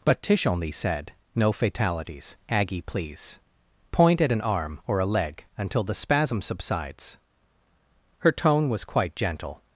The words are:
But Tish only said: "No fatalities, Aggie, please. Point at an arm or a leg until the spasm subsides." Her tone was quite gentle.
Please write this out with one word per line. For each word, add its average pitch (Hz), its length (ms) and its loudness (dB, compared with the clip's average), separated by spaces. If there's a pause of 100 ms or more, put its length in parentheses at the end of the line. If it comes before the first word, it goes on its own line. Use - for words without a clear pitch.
But 139 200 4
Tish - 240 2
only 87 240 0
said: 78 420 -2 (220)
"No 110 160 4
fatalities, 85 840 -2 (140)
Aggie, 98 320 0
please. - 580 -6 (520)
Point 170 280 6
at 143 120 2
an 110 100 2
arm 85 460 -4
or 101 120 0
a 95 60 2
leg 92 400 -2 (140)
until 104 240 -2
the 101 100 -4
spasm 135 480 0
subsides." - 800 -6 (1000)
Her 165 120 4
tone 151 360 2
was 113 160 -2
quite 95 320 -2
gentle. 78 460 -4 (140)